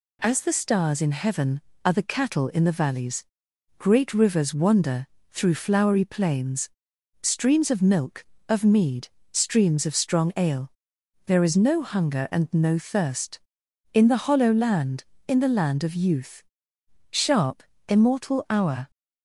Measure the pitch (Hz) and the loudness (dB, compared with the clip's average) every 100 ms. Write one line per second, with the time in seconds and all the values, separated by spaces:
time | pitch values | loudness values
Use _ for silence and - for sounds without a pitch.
0 | _ _ 220 254 - - - 208 160 143 | _ _ -2 -2 -2 -6 -2 0 0 0
1 | 151 147 220 185 135 139 _ - 185 180 | -2 -2 -4 -2 -2 -4 _ -4 -2 -2
2 | - - 269 151 131 - 170 165 147 127 | -4 -4 -2 -2 -2 0 0 0 -2 -2
3 | 123 - - _ _ _ _ _ 196 233 | -6 -8 -12 _ _ _ _ _ 2 2
4 | 277 214 220 175 143 147 180 214 147 127 | 2 2 2 2 -2 0 2 2 0 -4
5 | 135 _ _ - 190 156 - 202 208 196 | -8 _ _ -2 0 0 0 2 2 0
6 | 190 - 185 135 131 135 - _ _ _ | -2 -2 -2 -2 -4 -6 -10 _ _ _
7 | _ _ - - 247 311 302 226 185 185 | _ _ -6 -2 2 2 2 2 2 2
8 | 131 - - - - 220 208 208 156 123 | -2 -10 -20 -20 -4 2 4 4 2 -4
9 | - _ - - - 233 190 151 160 - | -10 _ -10 -6 0 2 2 2 -2 -4
10 | - 170 165 - 175 135 131 _ _ _ | -2 0 0 0 -2 -2 -8 _ _ _
11 | _ _ - 180 170 185 233 330 247 196 | _ _ 0 2 4 4 2 2 -2 -2
12 | 160 135 135 170 160 165 160 160 - 214 | -2 -2 -2 -2 0 0 2 0 -2 -4
13 | 151 131 - - _ _ _ _ _ 220 | -2 -6 -10 -14 _ _ _ _ _ 2
14 | 226 247 - 285 233 220 233 190 135 131 | 4 2 0 2 2 2 0 0 -2 -6
15 | _ - - 254 269 233 151 139 165 175 | _ -18 -2 0 2 0 0 0 -2 -2
16 | 185 143 127 - _ _ _ _ _ - | 0 0 -4 -18 _ _ _ _ _ -20
17 | _ - - 269 135 - - _ - 208 | _ -4 0 0 0 -4 -20 _ 0 4
18 | 233 262 - 269 - 214 180 127 135 _ | 4 2 -2 -4 -2 -2 0 -4 -8 _
19 | _ _ | _ _